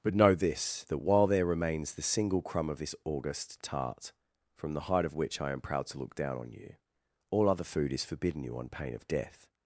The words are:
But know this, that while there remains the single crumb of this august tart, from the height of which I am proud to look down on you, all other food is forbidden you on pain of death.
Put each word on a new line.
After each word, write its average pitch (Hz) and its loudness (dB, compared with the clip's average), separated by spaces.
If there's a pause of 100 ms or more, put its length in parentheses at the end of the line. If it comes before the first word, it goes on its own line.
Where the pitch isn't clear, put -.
But 95 0
know 104 10
this, - 0
that 71 -4
while 101 6
there 95 4
remains 82 0
the - -10
single 95 0
crumb 78 -2
of 73 -6
this 76 -8 (100)
august 73 -6
tart, - -6 (420)
from 76 -6
the 73 -2
height 90 2
of 73 -4
which 76 -2
I 71 -2
am 67 -4
proud 69 -4
to 69 -10
look 65 -8
down 69 -4
on 60 -10
you, - -16 (560)
all 104 4
other 90 2
food 71 -2
is 65 -4
forbidden 80 -2
you 60 -6
on 62 -8
pain 65 -8
of - -14
death. - -4 (160)